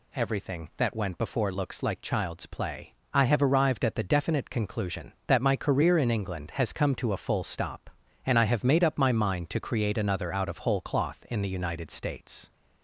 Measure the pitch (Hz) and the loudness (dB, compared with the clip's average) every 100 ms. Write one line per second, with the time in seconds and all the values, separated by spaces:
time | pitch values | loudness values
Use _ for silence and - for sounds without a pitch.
0 | _ - 113 104 - 87 78 - 117 110 | _ -4 -2 -2 -4 -8 -8 -2 -2 0
1 | 101 - 110 - 101 92 92 - 120 95 | -2 -2 -2 0 0 0 -4 -2 -2 -4
2 | - 117 90 82 - - 90 69 - _ | -2 -2 -2 -6 -10 -6 -6 -6 -14 _
3 | _ 135 127 143 135 131 135 127 120 - | _ 0 4 4 4 4 2 2 0 -2
4 | 95 147 - 151 - 123 104 - 92 87 | 2 2 2 -2 -2 -4 -2 -2 -4 -4
5 | 67 _ - 127 135 135 - 135 170 175 | -10 _ 0 2 4 2 2 4 4 4
6 | 123 113 92 82 73 - 123 - 143 131 | 2 0 -2 -6 -6 -2 -2 2 0 2
7 | 117 98 - 101 82 - 82 - - - | -2 -2 0 -2 0 -2 -4 -6 -16 -20
8 | _ _ - 117 110 113 123 156 160 - | _ _ 0 2 4 2 4 4 2 2
9 | 131 113 104 92 85 120 - 113 104 104 | 2 2 2 0 -4 -6 -2 0 0 0
10 | 104 98 90 95 90 87 - 101 - 123 | 0 0 -2 -2 -4 -4 -2 -2 0 -2
11 | 76 - - 113 98 92 90 85 82 - | -2 -6 -6 -4 -2 -2 -4 -4 -4 -4
12 | 90 71 - - - _ _ _ | -4 -8 -6 -8 -8 _ _ _